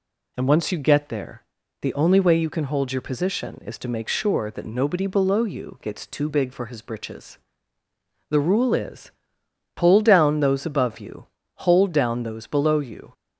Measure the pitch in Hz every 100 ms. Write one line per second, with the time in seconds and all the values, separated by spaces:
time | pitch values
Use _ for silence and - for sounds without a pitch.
0 | _ _ _ - 131 151 - 170 143 147
1 | - 110 90 110 _ _ _ _ 143 -
2 | 165 190 175 165 160 - 139 143 131 131
3 | - 127 185 - - - - - 123 113
4 | 113 - 208 156 107 107 107 117 143 175
5 | 190 196 190 208 226 120 - - 107 104
6 | - - 151 147 131 - 113 117 - 107
7 | - 87 - - _ _ _ _ _ _
8 | _ _ _ 151 147 214 254 151 95 -
9 | - _ _ _ _ _ _ - 175 202
10 | 220 185 151 151 143 135 160 139 123 -
11 | 107 - - _ _ _ - 175 196 156
12 | 120 120 113 113 - 147 151 151 131 -
13 | - _ _